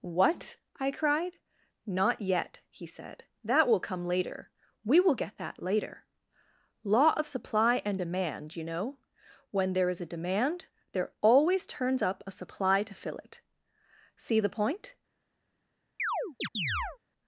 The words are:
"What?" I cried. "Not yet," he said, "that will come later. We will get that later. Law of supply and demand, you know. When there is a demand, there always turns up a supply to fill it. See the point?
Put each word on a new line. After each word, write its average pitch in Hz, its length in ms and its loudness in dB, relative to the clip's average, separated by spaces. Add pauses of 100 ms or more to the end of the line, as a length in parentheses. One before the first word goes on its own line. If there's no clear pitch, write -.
"What?" 190 540 0 (220)
I 269 100 -2
cried. 311 480 -2 (480)
"Not 190 360 0
yet," 185 400 -2 (100)
he - 160 -12
said, - 380 -10 (180)
"that 254 240 2
will 226 120 4
come 175 280 -4
later. - 420 -2 (340)
We 262 160 6
will 370 140 6
get 202 280 -2
that - 220 -8
later. - 460 -4 (800)
Law 233 340 4
of 302 80 -2
supply 233 580 0
and 202 140 -2
demand, 165 600 -4
you 160 80 -6
know. 175 320 -4 (540)
When 190 200 0
there 180 160 2
is 180 140 -2
a 170 120 -8
demand, 202 520 -2 (260)
there - 300 -2
always 302 440 6
turns 254 360 -2
up 190 240 -2
a 196 60 -6
supply 190 520 0
to 202 100 -10
fill - 260 -8
it. - 200 -20 (800)
See 220 240 2
the 196 80 0
point? 240 480 -2 (2250)